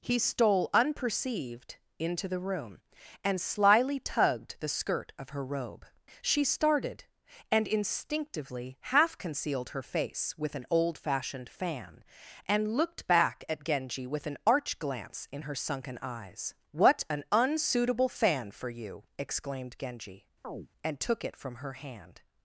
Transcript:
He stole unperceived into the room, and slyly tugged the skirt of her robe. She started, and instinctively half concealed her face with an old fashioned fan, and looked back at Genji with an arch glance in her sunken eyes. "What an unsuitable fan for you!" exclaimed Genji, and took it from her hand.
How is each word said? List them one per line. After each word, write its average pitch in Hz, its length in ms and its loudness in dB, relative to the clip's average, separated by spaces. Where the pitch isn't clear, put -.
He 247 160 0
stole 208 560 4
unperceived 226 1040 -2
into 175 280 -2
the 180 120 -2
room, 165 420 -4
and 190 160 0
slyly 233 600 4
tugged 143 600 0
the 151 80 -4
skirt - 520 -4
of 139 100 -8
her 139 160 -4
robe. 127 400 -6
She - 200 2
started, 269 640 0
and 220 160 4
instinctively 165 1120 -4
half - 380 2
concealed 143 500 -4
her 131 140 -6
face - 560 -6
with 151 180 -2
an 127 140 -6
old 165 280 4
fashioned 135 520 -4
fan, 123 520 -6
and 214 300 2
looked - 280 -2
back 170 440 4
at 160 140 -4
Genji 131 420 -2
with 143 200 -4
an 147 200 -4
arch - 320 2
glance 127 520 -6
in 143 120 -8
her 143 120 -6
sunken 135 460 -6
eyes. 117 540 -8
"What 208 380 6
an 147 200 -2
unsuitable 247 800 2
fan 139 440 2
for - 180 -6
you!" 107 340 -8
exclaimed 135 600 -6
Genji, 113 500 -10
and 147 160 -2
took - 240 0
it 127 120 -4
from 123 200 -8
her 135 180 -8
hand. 110 460 -12